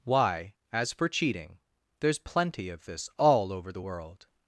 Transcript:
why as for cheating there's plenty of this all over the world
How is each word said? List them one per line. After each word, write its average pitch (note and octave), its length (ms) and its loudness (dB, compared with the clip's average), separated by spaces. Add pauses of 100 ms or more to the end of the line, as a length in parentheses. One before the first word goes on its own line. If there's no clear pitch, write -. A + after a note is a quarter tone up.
why G#2 520 2 (180)
as A#2 200 -2
for E3 140 0
cheating F#2 520 -2 (400)
there's D3+ 180 2
plenty E3+ 520 -2
of E2+ 160 -12
this E2 220 -10 (120)
all A#2+ 340 6
over F#2 180 -8
the F#2 100 -8
world F2 480 -10 (200)